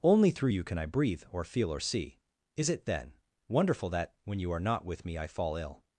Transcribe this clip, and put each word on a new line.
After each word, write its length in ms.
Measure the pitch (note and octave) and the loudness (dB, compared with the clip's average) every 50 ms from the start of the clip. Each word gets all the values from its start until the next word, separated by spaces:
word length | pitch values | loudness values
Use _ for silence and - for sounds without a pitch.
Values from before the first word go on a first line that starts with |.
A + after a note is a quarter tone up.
| - | 6
Only 280 | E3 G3+ A3 G#3+ F3+ | 6 6 8 6 6
through 180 | - - C3+ | 4 4 2
you 160 | C3 G#2 F#2 E2 | 2 2 2 -2
can 140 | - F#2 | -2 -4
I 80 | E2 D#2 | -4 -4
breathe 380 | D#2 - C3+ D3+ F#2 F2+ D#2+ - - | -2 0 0 2 2 0 -2 -6 -8
or 120 | - F2+ E2+ | -6 -6 -6
feel 260 | - - B2 A2 E2 | -2 0 0 0 0
or 100 | D2+ C#2+ | -2 -4
see. 400 | - - - G#2+ D2+ - - _ _ _ _ _ _ _ _ | -4 -2 -2 -2 -4 -4 -10 _ _ _ _ _ _ _ _
Is 140 | - D3+ D#3+ | -4 -2 -2
it, 160 | E3 - _ | -2 -2 _
then, 280 | - F#2 D2 B1 C2 - _ _ _ _ _ _ _ | -4 -4 -4 -6 -10 -18 _ _ _ _ _ _ _
wonderful 400 | G#2+ D3 F#3+ F#3 C#3+ - - F2+ | 0 2 2 2 0 0 -2 -2
that, 240 | F2 E2+ E2+ - _ _ _ | -2 -2 -4 -4 _ _ _
when 160 | G#2 G2+ G2 | -6 -4 -4
you 120 | F2+ F2 | -2 -2
are 80 | E2+ E2 | -2 -2
not 260 | F2+ A2+ A#2 F#2+ F2+ | 0 -2 -2 -2 -4
with 180 | F2+ E2+ - - | -6 -8 -6 -6
me, 140 | F2 E2 | -8 -6
I 100 | D#2+ D#2 | -6 -8
fall 300 | D#2 - - F2+ D#2+ D#2 | -6 -4 -4 -4 -2 -2
ill? 260 | E2 D#2+ D2 D2 - _ _ _ | -4 -6 -8 -12 -16 _ _ _